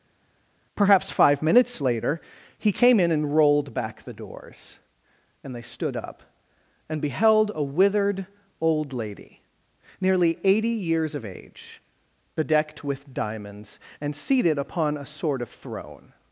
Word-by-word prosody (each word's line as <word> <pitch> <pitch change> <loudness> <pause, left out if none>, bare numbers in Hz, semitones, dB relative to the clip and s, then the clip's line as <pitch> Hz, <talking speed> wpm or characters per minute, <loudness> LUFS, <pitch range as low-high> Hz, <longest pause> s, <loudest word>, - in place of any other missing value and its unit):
Perhaps 200 -2 +4
five 145 +1 +4
minutes 240 - +3
later 130 +5 0 0.4
he 210 - +2
came 245 0 +5
in 170 -2 +3
and 150 -1 0
rolled 145 -2 +3
back 115 -3 -5
the 125 - -9
doors, 105 -3 -13 0.6
and 130 - -9
they 120 - -8
stood 120 - -5
up, - - -8 0.7
and 155 -1 -4
beheld 215 - +3
a 150 - -2
withered 195 +6 +1 0.3
old 155 -3 0
lady, 110 -5 -8 0.6
nearly 185 -3 +2
eighty 210 +4 +4
years 165 -8 -1
of 145 -6 -5
age, 95 -4 -13 0.6
bedecked 155 -1 0
with 140 -1 -5
diamonds 105 -2 -7 0.2
and 145 0 -4
seated 165 - +1
upon 150 +1 -1
a 140 -1 -9
sort 150 -3 -3
of 120 - -6
throne. - - -12
150 Hz, 135 wpm, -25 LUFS, 135-190 Hz, 0.7 s, came